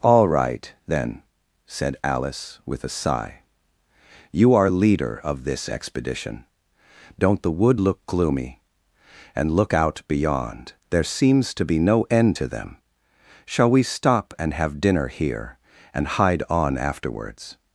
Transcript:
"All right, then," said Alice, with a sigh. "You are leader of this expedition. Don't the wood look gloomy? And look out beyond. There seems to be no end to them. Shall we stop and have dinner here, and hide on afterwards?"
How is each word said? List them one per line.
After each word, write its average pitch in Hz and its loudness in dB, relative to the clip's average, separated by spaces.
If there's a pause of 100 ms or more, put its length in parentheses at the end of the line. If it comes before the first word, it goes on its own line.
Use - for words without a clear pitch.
"All 117 6
right, 64 -2 (140)
then," 64 -4 (460)
said 69 -6
Alice, 65 -6
with 65 -8
a - -8
sigh. 58 -6 (880)
"You 120 6
are 98 4
leader 90 0
of 71 -6
this 65 -6
expedition. 60 -10 (760)
Don't 98 2
the 87 0
wood 107 2
look 95 0
gloomy? 69 -2 (760)
And 78 -2
look 98 2
out 80 0
beyond. 69 -4 (160)
There 85 2
seems 135 2
to 90 -2
be 80 0
no 107 2
end 113 2
to 65 -6
them. 58 -12 (680)
Shall 120 2
we 131 6
stop - 0
and 80 -2
have 73 -4
dinner 85 2
here, 60 -6 (360)
and 73 -2
hide 90 2
on 78 0
afterwards?" 58 -8 (180)